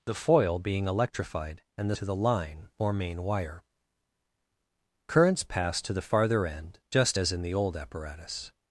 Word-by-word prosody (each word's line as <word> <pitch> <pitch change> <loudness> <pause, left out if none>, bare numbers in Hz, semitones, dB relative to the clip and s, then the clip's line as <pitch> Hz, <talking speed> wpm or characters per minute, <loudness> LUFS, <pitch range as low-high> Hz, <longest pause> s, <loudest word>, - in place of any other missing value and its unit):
The - - -4
foil 85 0 +4
being 95 +1 -2
electrified 90 -6 -3 0.2
and 100 0 -3
the 105 - 0
to - - -7
the 100 -1 -3
"line" 95 -6 -1
or 105 -1 0
main 90 -3 -4
wire, 90 -4 -4 1.4
currents 175 +3 +5
pass 90 0 -2
to 110 - -4
the 95 -1 -3
farther 110 -2 +3
end 80 +5 -11
just 130 -6 +4
as 95 -1 +2
in 90 -1 -4
the 85 0 -5
old 100 -3 0
apparatus. 80 +1 -9
95 Hz, 165 wpm, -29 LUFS, 85-105 Hz, 1.4 s, currents